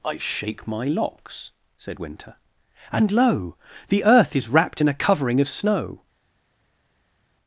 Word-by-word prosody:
"I - - -5
shake 110 +1 -5
my 110 +2 -5
locks," 150 +4 -5 0.3
said - - -12
Winter, - - -13 0.6
"and, 215 -2 +1
lo, 210 - +1 0.3
the 200 +1 +1
Earth 215 - +6
is 125 -4 -2
wrapped 155 +2 +2
in 150 - +4
a 145 - 0
covering 140 -6 +1
of 140 - +1
Snow!' 210 +5 -3
150 Hz, 135 wpm, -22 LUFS, 125-205 Hz, 0.6 s, Earth